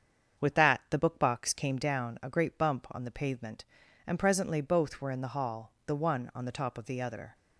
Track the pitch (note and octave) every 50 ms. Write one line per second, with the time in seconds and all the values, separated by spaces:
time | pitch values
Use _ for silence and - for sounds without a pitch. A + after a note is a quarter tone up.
0 | _ _ _ _ _ _ _ _ D3 C#3+ - D#3+ D#3 C#3+ B2+ - _ _ - C#3+
1 | - E3 - - D3 C3 A#2+ - - - - - - C#3 C3 B2+ D3 D3 C#3+ C3
2 | B2 A#2 A#2 - - C3 - E3+ E3 C#3 - _ D#3+ D#3 C#3 A#2+ - - - -
3 | B2 A#2+ - - D3 C#3 C3 A#2+ A#2 G#2+ A2 - - _ - - - - - _
4 | _ - F3 E3+ - G3 G3 F#3 F#3+ - D#3+ D3+ C#3 - F3+ E3+ D3+ C#3 - -
5 | C#3 C3+ C3 B2+ C3 B2 B2 C#3+ C3+ A#2+ A2+ A2+ A2+ - _ _ _ - D3 C#3+
6 | D#3 E3 D3 B2 B2 - _ B2 B2 B2 - - C#3 B2 - - A2 - B2+ B2
7 | B2 A#2+ A2+ G2+ E2+ - - _ _ _ _